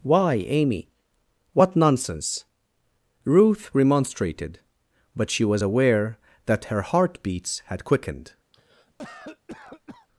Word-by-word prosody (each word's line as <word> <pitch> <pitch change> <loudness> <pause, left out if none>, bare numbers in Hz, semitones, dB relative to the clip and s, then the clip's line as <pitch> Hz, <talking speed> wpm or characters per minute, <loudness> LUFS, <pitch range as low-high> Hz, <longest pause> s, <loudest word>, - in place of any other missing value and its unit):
"Why, 165 -1 +3
Amy, 140 - -1 0.6
what 185 0 +4
nonsense!" 130 - +1 0.8
Ruth 205 +7 +4
remonstrated, 135 - 0 0.6
but - - -3
she 115 - +1
was 105 0 0
aware 110 0 +1 0.3
that 110 -2 -1
her 105 -2 -3
heartbeats 100 - -2
had - - -10
quickened. - - -3
130 Hz, 90 wpm, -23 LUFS, 105-165 Hz, 0.8 s, what